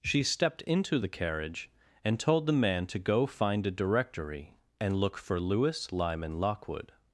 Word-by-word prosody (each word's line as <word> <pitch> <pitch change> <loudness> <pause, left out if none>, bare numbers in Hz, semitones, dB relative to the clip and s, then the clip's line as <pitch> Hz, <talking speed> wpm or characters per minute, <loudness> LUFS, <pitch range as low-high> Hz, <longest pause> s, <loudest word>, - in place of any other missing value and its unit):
She 145 -1 +3
stepped 160 +3 +2
into 170 -2 +2
the 100 -6 -2
carriage, 80 -1 -4 0.3
and 110 +1 +2
told 155 +4 +3
the 155 - +4
man 95 -10 +3
to 105 - -4
go 105 +7 +3
find 105 -5 0
a - - +2
directory 95 - -2 0.2
and 95 -1 0
look 100 0 0
for 90 -3 -2
Lewis 125 - 0
Lyman 80 -2 -2
Lockwood. 105 +2 -3
100 Hz, 170 wpm, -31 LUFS, 90-135 Hz, 0.3 s, the